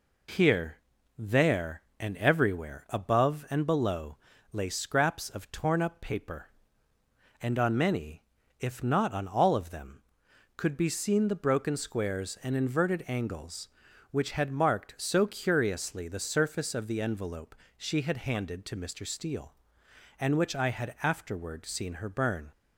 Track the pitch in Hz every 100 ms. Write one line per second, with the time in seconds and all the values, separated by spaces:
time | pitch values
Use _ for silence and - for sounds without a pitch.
0 | _ _ - - 170 98 80 - _ _
1 | _ - 107 127 160 98 82 80 _ _
2 | 107 90 113 160 113 90 78 69 - 110
3 | 92 117 135 151 147 143 151 156 113 85
4 | 78 76 _ - _ 107 95 - - 139
5 | 151 - - 101 - - 156 165 170 -
6 | - 104 - 78 - _ _ _ _ _
7 | _ _ _ _ 117 120 117 113 175 139
8 | 76 78 _ _ _ _ 127 - 123 160
9 | 214 98 95 104 185 127 82 80 67 69
10 | _ _ _ _ _ - 165 139 165 -
11 | - 208 214 196 143 135 151 143 - 120
12 | 101 95 95 - 131 131 131 135 180 180
13 | - 123 113 85 76 - - _ - -
14 | _ 139 143 - 139 135 156 104 - -
15 | - 180 202 - - 165 110 87 - 95
16 | 85 95 - 151 156 - 147 123 107 110
17 | 110 107 92 82 78 - - _ - 156
18 | 139 135 135 110 92 87 - 104 87 -
19 | 101 - 165 127 69 _ _ _ _ -
20 | - - 135 147 170 139 127 120 117 -
21 | 151 165 - 92 82 80 - - 92 85
22 | 104 95 131 87 76 _ _